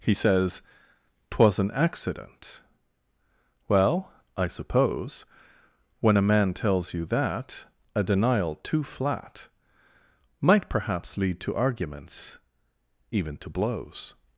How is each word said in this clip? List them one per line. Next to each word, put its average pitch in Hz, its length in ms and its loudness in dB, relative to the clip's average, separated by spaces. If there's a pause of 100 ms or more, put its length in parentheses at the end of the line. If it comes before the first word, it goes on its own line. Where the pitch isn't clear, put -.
He 104 140 2
says 95 480 2 (640)
'twas 110 300 4
an 101 140 0
accident. - 880 -6 (1040)
Well, 110 460 2 (240)
I 92 100 0
suppose, 90 800 -2 (760)
When 107 160 6
a 101 120 4
man 104 260 4
tells 95 400 -2
you 85 120 -2
that, 117 600 -4 (300)
A 101 80 0
denial 98 500 2
too 156 300 -4
flat - 640 -8 (920)
Might 190 280 4
perhaps 98 480 -4
lead 95 240 0
to - 160 -4
arguments, 80 800 -6 (720)
even 78 280 -2
to - 100 -12
blows. 92 680 -6 (220)